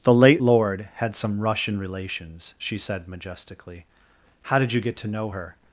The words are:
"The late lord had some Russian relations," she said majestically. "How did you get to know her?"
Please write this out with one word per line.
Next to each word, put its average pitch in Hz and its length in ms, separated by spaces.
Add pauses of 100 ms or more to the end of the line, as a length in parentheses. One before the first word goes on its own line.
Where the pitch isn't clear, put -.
"The 127 100
late 127 300
lord 107 580
had 113 200
some 104 240
Russian 107 380
relations," 92 800
she - 180
said 95 320
majestically. 90 760 (560)
"How 135 160
did 127 140
you 120 80
get 113 180
to 113 100
know 107 220
her?" 90 280 (160)